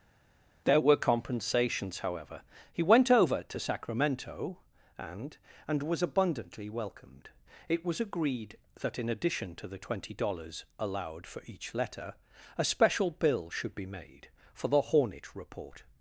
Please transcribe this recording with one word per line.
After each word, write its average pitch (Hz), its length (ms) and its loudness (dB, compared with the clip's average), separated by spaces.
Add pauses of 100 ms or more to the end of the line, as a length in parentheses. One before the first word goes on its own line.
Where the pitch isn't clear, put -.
(640)
There 151 160 6
were 143 160 8
compensations, 120 1000 0
however. 82 440 -6 (300)
He 175 100 -2
went 226 280 6
over 143 320 6
to - 180 -8
Sacramento, 127 1000 -4 (380)
and 98 380 -10 (320)
and 151 140 0
was 156 200 0
abundantly 127 680 0
welcomed. 101 580 -8 (400)
It 165 160 0
was 175 160 -2
agreed 143 580 -2 (220)
that, 123 200 -4
in 117 100 -2
addition 104 460 -2
to - 100 -12
the 92 140 -8
twenty 104 340 -6
dollars 87 500 -4 (140)
allowed 95 480 -4
for - 200 -12
each - 280 -12
letter, 113 400 -4 (440)
a 160 60 2
special 190 460 2
bill 117 400 2
should - 240 -6
be 98 120 -6
made 73 420 -12 (260)
for - 140 -4
the 139 140 6
Hornet 123 520 2
report. - 480 -12 (180)